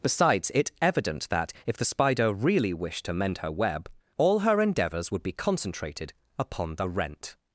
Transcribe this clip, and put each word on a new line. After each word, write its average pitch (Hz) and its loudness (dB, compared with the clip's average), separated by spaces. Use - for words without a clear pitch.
Besides, 131 2
it 143 2
evident 101 0
that, 82 0
if - -2
the 120 -2
Spider 123 2
really 113 2
wished 82 -6
to 87 -4
mend 95 0
her 80 -6
web, 82 -2
all 196 4
her 208 2
endeavours 85 0
would 95 -2
be 92 -4
concentrated 82 -4
upon 82 -4
the 92 -2
rent. 87 -6